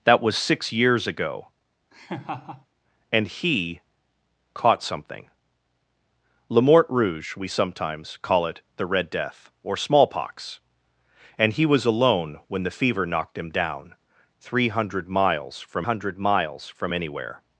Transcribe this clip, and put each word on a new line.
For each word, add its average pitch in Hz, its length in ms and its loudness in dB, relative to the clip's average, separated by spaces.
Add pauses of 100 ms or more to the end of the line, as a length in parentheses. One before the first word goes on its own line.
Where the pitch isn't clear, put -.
That 120 180 6
was 110 140 0
six - 360 -2
years 120 340 2
ago. 78 440 -8 (1600)
And 110 160 0
he 92 540 -4 (720)
caught 110 300 2
something. 73 420 -10 (1200)
Le 117 120 6
Mort 160 280 8
Rouge, 98 460 0
we 98 120 -8
sometimes 85 720 -4
call 90 240 2
it 82 160 -8 (160)
the 101 80 -2
Red 90 240 -2
Death - 400 -8 (140)
or 95 120 -4
smallpox. - 840 0 (800)
And 110 140 2
he 151 120 2
was 143 200 2
alone 107 520 2 (120)
when 95 140 -4
the 90 80 -2
fever 98 360 -2
knocked 82 300 -4
him 85 120 -8
down, 80 460 -6 (440)
three 120 300 -2
hundred 98 400 -4
miles 90 500 0
from - 280 -6
hundred 98 380 -4
miles 95 480 0
from 90 260 -6
anywhere. 73 480 -8 (200)